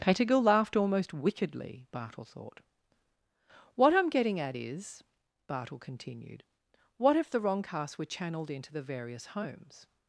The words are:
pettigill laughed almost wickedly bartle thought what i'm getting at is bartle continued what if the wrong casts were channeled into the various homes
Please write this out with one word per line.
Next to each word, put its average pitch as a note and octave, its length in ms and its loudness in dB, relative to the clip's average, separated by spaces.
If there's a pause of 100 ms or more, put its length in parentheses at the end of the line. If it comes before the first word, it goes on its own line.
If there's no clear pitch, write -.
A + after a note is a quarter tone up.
pettigill A#3+ 400 4
laughed G#3+ 340 4
almost G3 380 2
wickedly B2+ 760 -4
bartle A#2 340 -10
thought - 360 -16 (1120)
what C4+ 180 8
i'm F#4 160 4
getting A3+ 300 2
at C3+ 180 -4
is B2 480 -10 (420)
bartle B2+ 340 -8
continued B2 680 -14 (500)
what C#4+ 220 6
if D#4+ 120 0
the A#3 120 0
wrong G3+ 200 2
casts D3 360 -6
were D#3 80 -4
channeled D#3+ 440 -6
into C3+ 220 -10
the D3+ 100 -6
various A#2+ 540 -10
homes C#3 520 -10 (220)